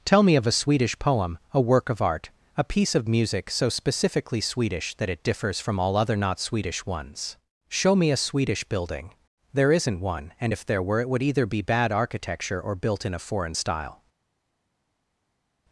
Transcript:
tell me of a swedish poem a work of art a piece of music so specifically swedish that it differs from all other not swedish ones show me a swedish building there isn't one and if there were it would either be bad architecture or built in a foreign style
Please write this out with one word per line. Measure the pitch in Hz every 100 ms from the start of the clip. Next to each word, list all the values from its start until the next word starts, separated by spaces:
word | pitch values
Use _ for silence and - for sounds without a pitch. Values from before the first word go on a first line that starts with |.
tell | - 196
me | 196
of | 147 113
a |
swedish | - - 147 117 -
poem | 147 123 90 85 _
a | 139
work | 117 127 -
of | 113
art | 95 80 - _ _ -
a |
piece | - 202 202
of | 151 110
music | 113 113 98 -
so | - 123
specifically | - - - 190 156 - 117
swedish | - - 113 85 -
that | - 104
it | 87
differs | - 101 107 90
from | - 98
all | 92
other | 101 117
not | 104 101 92
swedish | - 113 92 -
ones | - 85 69 - - - _ _ _
show | - 185
me | 196 160
a | 135
swedish | - 143 127 101
building | - 101 85 76 80 _ _ _ _
there | 135 139
isn't | 165 - 90
one | 95 80 73 -
and | 120
if | 104
there | - 101
were | 92 110
it | 127
would | 127
either | 139 139
be | 113 107
bad | 98 117 117
architecture | 104 120 110 - 87 - 92
or | 98
built | 95 - 101
in | 107
a | 87
foreign | - 104 82
style | 80 - 78 73 - _ _ _ _ _ _ _ _ _ _ _ _ _ _ _ _ _